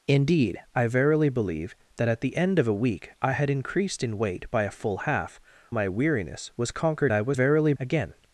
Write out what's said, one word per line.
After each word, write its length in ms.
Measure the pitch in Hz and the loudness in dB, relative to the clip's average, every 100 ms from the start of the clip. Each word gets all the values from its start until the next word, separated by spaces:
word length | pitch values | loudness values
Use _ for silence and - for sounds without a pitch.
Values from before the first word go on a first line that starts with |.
| - | 2
Indeed 560 | 139 139 170 107 - - | 2 4 2 2 -2 -6
I 140 | 127 120 | -2 0
verily 420 | 127 143 156 147 | 2 2 4 2
believe 460 | 123 98 78 87 - _ - | 2 -2 -4 -8 -12 _ -2
that 100 | 117 | 0
at 140 | 113 | 0
the 140 | 131 | -2
end 240 | - 180 180 | 0 2 2
of 80 | 117 | 2
a 60 | |
week, 380 | 101 123 92 - - | 2 0 -2 -10 -4
I 120 | 131 | -2
had 180 | 135 143 | 0 0
increased 520 | 139 - 175 196 - | -2 -2 -2 -2 -2
in 140 | 120 104 | -4 -2
weight 320 | 107 90 - | -2 -2 -2
by 140 | 113 | 0
a 80 | 101 | -2
full 280 | - 113 95 | -2 -4 -2
half; 400 | - 123 80 - _ - _ | -2 -2 -4 -12 _ -20 _
my 180 | 113 98 | -2 -2
weariness 640 | 95 151 131 78 - - - | 0 0 0 -4 -10 -14 -6
was 160 | 120 | -6
conquered 400 | - 165 156 139 | -2 -2 2 2
I 80 | 107 | 2
was 180 | 113 | 0
verily 420 | 131 131 156 151 139 | 0 2 4 2 0
again. 340 | 127 156 82 - _ | -2 -2 -4 -12 _